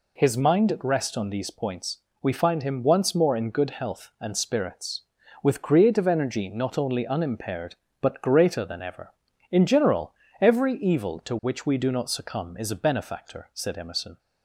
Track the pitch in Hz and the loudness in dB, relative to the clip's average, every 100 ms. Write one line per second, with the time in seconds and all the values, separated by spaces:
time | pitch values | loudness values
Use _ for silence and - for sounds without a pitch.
0 | _ - 143 117 139 185 214 151 127 135 | _ 2 2 4 2 4 2 0 0 0
1 | - 123 101 101 95 _ 107 90 - - | -2 -4 -4 -4 -8 _ -8 -6 -10 -12
2 | _ _ 135 127 170 165 135 135 123 185 | _ _ -4 0 0 0 -4 -2 4 4
3 | 190 170 156 117 117 143 139 - 120 90 | 2 2 2 2 -2 0 -2 -2 -8 -8
4 | - _ 107 104 - 117 90 - - - | -14 _ -8 -6 -4 -4 -4 -8 -12 -12
5 | _ _ - - 139 - - 151 226 214 | _ _ -20 -2 0 0 2 6 6 4
6 | 180 165 135 113 95 107 127 - 139 123 | 2 2 0 -2 -4 -4 -4 -2 -2 -2
7 | 113 139 156 113 - 87 85 - _ _ | -2 -2 -2 -4 -6 -8 -8 -14 _ _
8 | 135 - 127 143 175 127 90 87 90 - | -2 0 4 6 6 2 -8 -8 -10 -12
9 | 87 _ _ _ _ 180 175 269 262 92 | -20 _ _ _ _ 4 6 4 4 0
10 | 76 _ _ _ 202 233 269 247 190 160 | -4 _ _ _ 4 4 0 0 0 0
11 | 101 82 - 117 123 127 - 135 127 127 | -2 -8 -6 -4 -4 -4 -2 0 0 -2
12 | 113 - - 113 85 87 110 98 151 127 | -4 -8 -6 -8 -8 -8 -8 -2 0 -2
13 | - 87 - 82 - - - 87 82 85 | -6 -12 -12 -18 -16 -10 -8 -8 -10 -10
14 | 87 90 _ _ | -10 -18 _ _